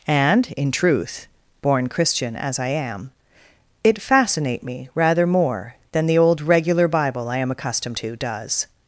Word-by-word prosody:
And, 155 - +3
in 140 0 -1
truth, 175 +5 0 0.3
born 135 -3 +1
Christian 125 -4 0
as 135 +1 -4
I 125 - -3
am, 135 -3 -5 0.7
it 220 -2 +4
fascinate 180 - +2
me 125 0 -10
rather 165 +2 +3
more 175 -8 -1 0.2
than 160 -1 0
the 165 0 +2
old 165 -1 +4
regular 170 +2 +3
Bible 135 -7 -2
I 125 - -3
am 130 0 -2
accustomed 120 -3 -4
to 110 +2 -6
does. 115 -3 -3
140 Hz, 155 wpm, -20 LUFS, 125-170 Hz, 0.7 s, it